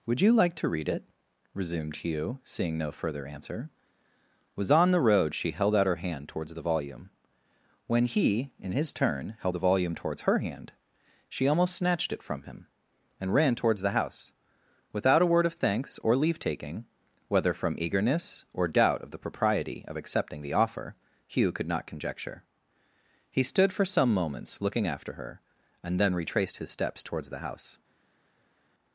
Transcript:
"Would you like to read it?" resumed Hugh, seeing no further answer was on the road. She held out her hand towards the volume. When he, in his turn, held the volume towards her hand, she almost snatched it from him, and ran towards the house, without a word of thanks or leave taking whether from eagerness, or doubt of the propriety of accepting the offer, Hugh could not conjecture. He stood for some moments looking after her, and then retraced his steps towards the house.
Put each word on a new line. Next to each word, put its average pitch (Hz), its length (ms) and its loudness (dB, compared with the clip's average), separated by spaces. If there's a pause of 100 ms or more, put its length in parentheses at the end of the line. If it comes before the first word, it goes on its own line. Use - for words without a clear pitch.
"Would 123 140 2
you 208 120 6
like 180 220 4
to - 120 -2
read 78 220 0
it?" - 180 -2 (460)
resumed 82 440 -2
Hugh, 85 460 -2
seeing 82 340 -2
no 78 140 -2
further 71 360 -6
answer 85 420 -8 (840)
was 98 180 -2
on 170 200 6
the 180 100 4
road. 98 340 6
She - 160 -2
held 101 240 2
out 98 100 4
her 90 120 2
hand 80 300 -4
towards 80 280 -8
the 80 60 -8
volume. 76 500 -2 (760)
When 120 200 2
he, 131 520 2
in 92 140 -6
his 147 220 -2
turn, 90 460 -2
held 90 160 -2
the 90 60 -4
volume 90 360 2
towards - 280 -6
her 214 160 2
hand, 78 340 -8 (560)
she 131 200 0
almost 175 260 2
snatched - 380 -2
it - 100 -6
from 69 200 -6
him, 71 240 -14 (520)
and 95 140 -2
ran 131 220 4
towards 110 260 0
the 98 100 0
house, - 420 -4 (600)
without 131 300 4
a 180 40 4
word 170 200 4
of 165 80 -2
thanks 110 440 -2
or 113 160 2
leave 156 240 0
taking 80 460 -4 (440)
whether 90 260 2
from 82 240 -2
eagerness, 101 760 0
or 90 140 0
doubt 87 340 2
of 71 100 -14
the - 80 -12
propriety 85 680 -2
of 78 80 -8
accepting - 460 -4
the 73 120 -6
offer, 104 420 0 (300)
Hugh 98 260 2
could - 140 -4
not 82 220 -4
conjecture. - 560 -10 (880)
He 131 100 0
stood 190 320 2
for 196 120 2
some 127 280 2
moments 80 480 -2
looking 101 240 0
after 73 280 -6
her, 60 280 -10 (400)
and 90 180 -2
then 98 140 4
retraced 90 440 0
his 82 120 -6
steps - 320 -4
towards 76 280 -6
the 67 100 -10
house. - 380 -10 (1160)